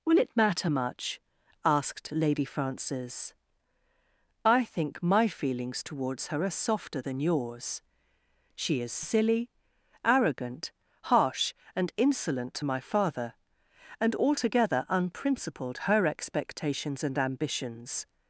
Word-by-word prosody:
"Will 330 +1 +7
it - - +4
matter 205 -7 +4
much?" 130 -4 -2 0.4
asked 150 -3 +2
Lady 150 -2 +2
Frances. 135 -2 -4 1.1
"I 240 +3 +7
think 160 - -4
my 205 +6 +5
feelings 125 - -3
towards 130 -3 -4
her 150 +2 -2
are 195 - 0
softer 210 - -1
than 130 +1 -5
yours. 130 -7 -1 0.7
She 125 - 0
is 120 -1 -5
silly, 225 +2 +2 0.5
arrogant, 150 - +2 0.3
harsh, - - +4 0.2
and 180 -1 -1
insolent 160 - +1
to 150 - -4
my 130 -2 0
father, 140 - -1 0.7
and 225 0 +3
altogether 235 - +3
unprincipled 180 - -2
her 205 -2 +4
expectations 145 -1 -3
and 145 -1 -2
ambitions." 130 -3 -2
150 Hz, 110 wpm, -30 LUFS, 130-210 Hz, 1.1 s, Will